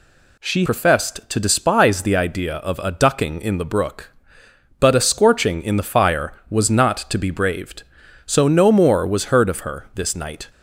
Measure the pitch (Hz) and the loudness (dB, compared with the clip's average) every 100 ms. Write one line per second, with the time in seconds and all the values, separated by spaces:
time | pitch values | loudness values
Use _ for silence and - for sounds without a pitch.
0 | _ _ _ _ - 185 175 160 180 131 | _ _ _ _ -6 -2 0 0 2 2
1 | - - _ - 101 - 165 220 147 92 | 0 -12 _ -4 -2 0 0 4 2 2
2 | 101 95 87 92 90 90 92 90 95 85 | 0 0 0 -4 -6 -6 -6 -6 -6 0
3 | 135 - 82 82 107 95 82 104 78 - | 0 0 -6 -4 -4 -4 -2 -2 -4 -8
4 | - _ _ - - _ _ _ 131 127 | -20 _ _ -20 -20 _ _ _ 2 4
5 | - - 214 233 - 85 107 104 - 120 | 0 2 2 2 -2 -2 -2 -2 0 0
6 | 95 78 73 - _ 110 104 110 127 104 | 2 0 -6 -14 _ -2 0 2 2 0
7 | - 101 95 85 98 85 - - - _ | -6 -4 -4 -2 -4 -4 -12 -18 -20 _
8 | - - - - 143 165 196 214 160 95 | -20 -20 -2 2 4 4 4 6 4 2
9 | 92 101 - 127 101 85 78 71 - - | 0 -4 2 2 2 -2 -10 -12 -12 -8
10 | 85 87 76 76 - _ | -6 -6 -10 -12 -18 _